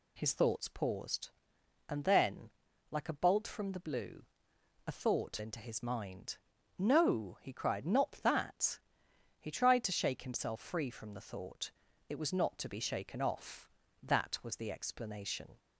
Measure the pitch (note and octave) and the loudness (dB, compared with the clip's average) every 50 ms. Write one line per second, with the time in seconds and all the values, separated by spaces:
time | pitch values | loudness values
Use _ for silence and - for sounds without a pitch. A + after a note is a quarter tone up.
0 | _ _ _ - D#3 C#3+ - - E3 A#2+ G#2 - - - _ - D#3+ B2+ G#2 G2 | _ _ _ -2 0 0 4 6 4 4 4 2 -4 -8 _ 0 0 0 0 -2
1 | F#2 - - - - - _ _ _ _ _ _ _ _ _ _ _ - D3 D3 | -2 -4 -4 -6 -6 -14 _ _ _ _ _ _ _ _ _ _ _ -4 -4 0
2 | C#3+ F3+ G3+ F3+ B2+ G2+ G#2 G2+ A2 G#2+ _ _ _ _ _ _ _ _ - D3+ | 4 6 6 6 6 4 0 -4 -14 -16 _ _ _ _ _ _ _ _ -4 -4
3 | - - D3 _ - F3 G3 G#3+ G#3+ - - - G3 G3 F#3+ F3+ _ D#3 C#3 A#2+ | -2 -4 -4 _ 4 4 4 4 0 -2 -6 -4 -4 -4 -4 -6 _ -2 -2 -2
4 | G2+ - F#2 - - _ _ _ _ _ _ _ _ _ _ _ _ - - - | -2 -4 -10 -14 -18 _ _ _ _ _ _ _ _ _ _ _ _ -8 -8 0
5 | - A#3+ F#3+ C3+ G2+ - - - G#2+ A2 - A2 G#2 A#2+ A2 - - A#2+ B2 A#2 | 2 2 2 2 2 -2 -6 -6 -6 -6 -8 -8 -8 -6 -6 -4 -2 -2 -2 -2
6 | G#2 F#2+ F#2+ F#2 F#2+ - - - _ _ _ _ _ _ _ - F#3 G#3+ C4 D#4+ | -4 -6 -10 -10 -10 -10 -10 -10 _ _ _ _ _ _ _ 0 4 6 6 8
7 | F4 C4 C#3+ A2+ G#2+ F#2 G#2 - - C#3 B2+ - - - G#2+ G2+ A#2+ D#3+ G3+ C4+ | 6 6 4 2 -2 -4 -10 -10 -12 -12 -10 -2 0 0 0 0 0 2 4 4
8 | - - - - - A#3 D4 B3 - - - _ - - - - _ _ _ _ | 4 2 -2 0 2 2 2 2 -2 -4 -4 _ -2 -2 -2 -6 _ _ _ _
9 | _ _ _ _ _ _ _ _ - D#3 - - B3 B3+ B3+ B3 A#3+ - - - | _ _ _ _ _ _ _ _ -8 -8 -2 4 6 6 6 6 4 0 -2 2
10 | - D3 C3 - - C3 B2 - - A#2+ A2 - - - - E3+ D3 B2 - - | 2 0 0 0 -6 -6 -4 -4 -4 -4 -4 -6 -6 -4 -2 -2 -2 -2 -4 -8
11 | - G#2+ G2+ F#2+ - - - G2+ F#2 E2 - _ - - _ _ _ _ _ _ | -10 -10 -10 -10 -10 -8 -8 -8 -8 -8 -8 _ -12 -12 _ _ _ _ _ _
12 | _ _ D3+ C#3 D#3+ - F3+ F#3 E3+ - - - - A#2+ - A2 - - - G2 | _ _ -6 -2 -2 0 2 2 2 2 0 -4 -8 -6 -4 -4 -4 -2 -2 -4
13 | F#2+ - - B2 C3+ B2 - - - - - - - _ _ _ _ _ _ _ | -4 -6 -4 0 0 0 0 -2 -8 -14 -14 -14 -18 _ _ _ _ _ _ _
14 | - C3 D3 A#2 - - - - - A#2 - - A#2 G#2+ E2 - - - - - | 0 2 2 2 2 -2 -8 -8 -6 -8 -6 -4 -4 -6 -6 -4 -6 -8 -6 -6
15 | A#2+ G#2+ G#2+ G#2 G2 - - - - - - _ _ _ _ | -8 -6 -6 -6 -6 -6 -6 -6 -8 -14 -18 _ _ _ _